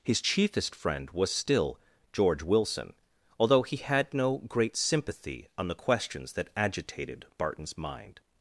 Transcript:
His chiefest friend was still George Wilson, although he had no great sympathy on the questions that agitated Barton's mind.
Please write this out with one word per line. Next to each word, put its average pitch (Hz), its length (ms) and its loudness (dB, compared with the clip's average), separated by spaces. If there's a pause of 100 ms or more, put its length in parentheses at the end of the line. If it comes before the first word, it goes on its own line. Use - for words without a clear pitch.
His - 180 0
chiefest - 560 0
friend 69 360 -4
was 92 220 0
still 87 460 0 (340)
George 87 300 4
Wilson, 92 500 0 (460)
although 123 240 6
he 139 140 -6
had 139 360 0
no 131 340 0
great 113 300 0
sympathy - 800 -4
on 90 100 -2
the 85 80 -2
questions - 580 -2
that - 220 -4
agitated - 680 -4 (120)
Barton's - 400 -6
mind. 101 420 -10 (220)